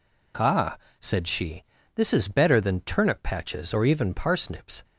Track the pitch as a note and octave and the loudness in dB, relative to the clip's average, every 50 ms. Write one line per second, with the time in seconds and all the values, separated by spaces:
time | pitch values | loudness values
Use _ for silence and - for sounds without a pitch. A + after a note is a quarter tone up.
0 | _ _ _ _ _ _ - - A2 C3 G3 F3 G2+ - - - _ _ _ _ | _ _ _ _ _ _ -4 0 2 2 2 2 -2 -2 -6 -12 _ _ _ _
1 | - - - F#2+ E2+ - - - F2+ D#2+ D#2 - _ _ _ _ _ _ _ - | -4 -2 0 0 0 -2 -2 -2 -4 -6 -8 -14 _ _ _ _ _ _ _ -2
2 | A3+ - - C3+ G2+ G2+ - C3+ D#3 F3 C#3 A2+ F#2+ G2 F#2 F2+ - - - - | 0 2 2 2 0 0 2 2 4 6 4 4 4 2 -2 -2 -4 -2 0 0
3 | G#3+ F#3+ G#2 - - - - G2 - - - E2 E2+ - - G#2+ A2+ C3+ D#3 D3+ | 2 0 0 0 -2 -4 -4 -4 -6 -8 -8 -8 -6 -2 -2 2 2 2 2 2
4 | B2+ F#2 E2+ - - E3 F#3 G3+ - - - - - - - - - _ _ | 0 -2 -2 -2 0 -2 0 0 -2 -6 -6 -12 -10 -12 -12 -12 -12 _ _